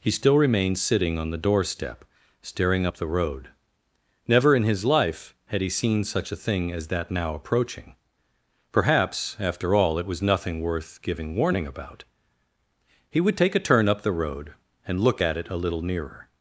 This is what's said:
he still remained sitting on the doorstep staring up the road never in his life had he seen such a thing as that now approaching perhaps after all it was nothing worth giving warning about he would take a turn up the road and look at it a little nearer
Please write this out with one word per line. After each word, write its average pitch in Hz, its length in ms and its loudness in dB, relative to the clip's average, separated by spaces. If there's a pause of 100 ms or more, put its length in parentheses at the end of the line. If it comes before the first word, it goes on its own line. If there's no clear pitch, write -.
he - 100 0
still 139 260 4
remained 101 420 2
sitting 87 400 0
on 80 100 -4
the 82 80 -4
doorstep 92 680 -2 (360)
staring 92 460 0
up 87 120 -2
the 82 100 -4
road 78 420 -4 (800)
never 127 260 6
in 117 80 2
his 104 220 0
life 123 500 0 (120)
had 101 140 -2
he 95 80 0
seen 107 360 0
such - 260 -4
a 101 60 -6
thing 90 340 -4
as 82 160 -8
that 85 240 -6
now 82 240 -2
approaching - 600 -4 (760)
perhaps 107 720 2
after 92 340 0
all 85 240 2
it 87 80 -6
was 90 160 -4
nothing 92 380 0
worth 82 420 -6
giving 82 320 -6
warning 113 320 0
about 69 380 -14 (1040)
he 151 80 0
would 190 180 2
take - 200 2
a - 80 0
turn 113 240 6
up 104 140 0
the 104 100 0
road 73 400 -4 (340)
and 92 140 -2
look 117 200 2
at 80 160 2
it 85 120 -6
a 90 80 -6
little 85 240 -2
nearer 85 480 -6 (120)